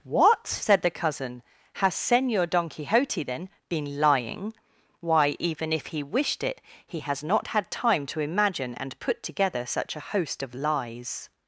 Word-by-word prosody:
"What!" 460 - +5
said 200 -3 +4
the 175 - +3
cousin, 135 -7 -4 0.3
"has 190 -2 +2
Señor 240 -7 +2
Don 170 -2 +1
Quixote, 205 - +1
then, 145 +8 -6 0.2
been 145 -4 -3
lying? 150 - +2 0.5
Why, 160 -3 +3
even 160 -2 -2
if 160 -2 -1
he 155 -3 -4
wished 250 - 0
it - - -2 0.3
he 165 -4 -6
has 145 0 -3
not 185 +8 +1
had 210 -4 0
time 220 - +2
to 155 - -5
imagine 155 -5 0
and 135 +1 -8
put 245 - -2
together 185 - -1
such 125 - -3
a - - -7
host 155 -1 -3
of 125 -2 -8
lies." 125 -4 -3
160 Hz, 165 wpm, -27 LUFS, 140-195 Hz, 0.5 s, What